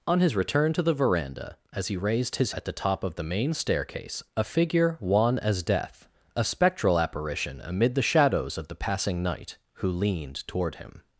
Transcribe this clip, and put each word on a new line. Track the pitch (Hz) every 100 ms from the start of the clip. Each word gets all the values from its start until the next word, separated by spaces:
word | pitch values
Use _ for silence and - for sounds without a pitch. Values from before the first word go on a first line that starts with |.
| -
On | 175
his | 180
return | 104 92 147 156
to | 165
the | 160
veranda, | 139 131 87 67 67 - - _
as | 104 -
he | 95
raised | 101 113 127 -
his | 127
at | 78 -
the |
top | - - 190
of | 95 76
the |
main | 80 92 135
staircase | 160 - 78 73 - - - - -
a |
figure | 110 - 170 170 165 165
wan | 92 101 117 127
as | 107 95
death, | 87 92 - - - _ _ -
a |
spectral | 110 - 185 180 101 85
apparition | 82 80 76 73 - 67
amid | - 92 123
the | 123
shadows | - 160 143 90 67 -
of | 78
the | 82
passing | - 98 - 87
night, | 90 67 - - _ -
who | 95
leaned | 87 101 87 69 67 -
toward | 92 87 -
him. | 57 - _